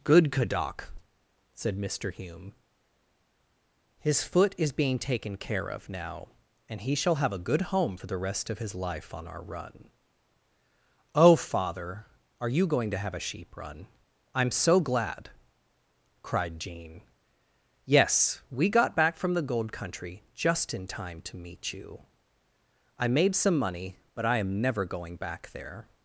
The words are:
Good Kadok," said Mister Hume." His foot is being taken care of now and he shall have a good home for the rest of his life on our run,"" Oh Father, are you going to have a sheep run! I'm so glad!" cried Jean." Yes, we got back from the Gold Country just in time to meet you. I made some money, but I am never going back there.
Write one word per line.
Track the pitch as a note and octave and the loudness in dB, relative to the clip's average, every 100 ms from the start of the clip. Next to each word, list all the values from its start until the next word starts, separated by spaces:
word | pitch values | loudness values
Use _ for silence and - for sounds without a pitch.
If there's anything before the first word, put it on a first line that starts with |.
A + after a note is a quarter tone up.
Good | - E3 D#3 | 8 8 8
Kadok," | C3+ G#2+ F#2+ C#2+ - - - _ _ _ _ _ | 0 0 0 -2 -6 -12 -14 _ _ _ _ _
said | - A2+ G2 | -4 -4 -2
Mister | G2+ - G2 | -4 -4 -6
Hume." | - F2+ E2+ F#2 - _ _ _ _ _ _ _ _ _ _ _ _ _ _ | -8 -12 -12 -14 -16 _ _ _ _ _ _ _ _ _ _ _ _ _ _
His | D3+ C#3+ | 0 0
foot | - F3+ G3 - | 2 4 4 2
is | D3+ | 0
being | - C#3+ B2+ | 2 2 2
taken | - A#2+ G#2+ G2 | 0 -2 -2 -8
care | - G2+ F#2 | -2 -2 -2
of | G#2 - | -8 -8
now | F#2 E2+ E2 - _ _ _ _ | -8 -6 -8 -12 _ _ _ _
and | G#2 | -6
he | A2+ | -2
shall | C#3+ F#3 | 0 2
have | D3+ C#3 | 2 2
a | F#2+ | 0
good | F2+ D3+ | 0 0
home | F#3 F#3+ C#3+ | 2 0 0
for | F#2 F#2+ | -2 -6
the | F#2 | -4
rest | F#2+ - - | -2 -4 -6
of | G#2 | -6
his | A2 | -6
life | F#2+ F2+ D#2+ - | -4 -4 -6 -8
on | E2 E2+ | -12 -10
our | E2 | -12
run,"" | E2+ F2 E2 - - _ _ _ _ _ _ _ _ _ _ _ _ D3 | -10 -10 -10 -16 -20 _ _ _ _ _ _ _ _ _ _ _ _ 8
Oh | E3+ E3 | 8 8
Father, | - G#2+ F#2 F2+ F2 G2 - _ _ _ | 4 -2 -2 -4 -8 -10 -14 _ _ _
are | A#2+ | -2
you | C3+ F#3 | 2 2
going | C3+ A2 | 2 0
to | F#2+ | -2
have | G2 | -4
a | F2+ | -6
sheep | - - F2 - | -8 -10 -12 -12
run! | D#2+ D#2 - _ _ _ _ | -12 -12 -18 _ _ _ _
I'm | C3 B2+ | 0 0
so | - - F#3 | 2 4 4
glad!" | C#3+ B2 G2 - - - _ _ _ _ _ _ _ _ | 4 0 -2 -8 -14 -20 _ _ _ _ _ _ _ _
cried | - G#2+ F2 E2 | -4 -2 -2 -6
Jean." | - E2+ E2 E2 - _ _ _ _ _ _ _ - | -10 -10 -14 -16 -20 _ _ _ _ _ _ _ 4
Yes, | C#3 - - - - _ | 6 6 2 0 -2 _
we | A#2+ F#3+ | 0 2
got | A3+ A#3 F3 | 4 2 2
back | D#3+ - | 0 0
from | F3+ | -2
the | F3 | 0
Gold | C#3 A#2+ A2+ | 0 -2 -2
Country | - F#2+ - F2+ F#2 _ | -6 -10 -8 -10 -12 _
just | - E3 E3+ - | -2 0 0 -4
in | G#2 F#2 | -6 -8
time | - F2+ F2 | -8 -8 -10
to | - F#2 | -12 -12
meet | F2 E2 - | -12 -10 -10
you. | F#2+ F#2 F2 - _ _ _ _ _ _ _ _ - | -10 -12 -16 -20 _ _ _ _ _ _ _ _ -2
I | A#2+ | 2
made | C3 F#3+ F#3+ | 4 4 4
some | G3+ D#3+ | 2 2
money, | G#2 F2 F#2 - _ - | 0 -4 -8 -12 _ -4
but | A2+ | 0
I | A#2+ | 2
am | G2 G2 | 0 0
never | B2+ A2 | 0 0
going | F#2 F#2 E2+ F2 | -4 -4 -8 -8
back | F2 E2+ - | -8 -8 -12
there. | - E2 G2 - _ | -12 -12 -14 -16 _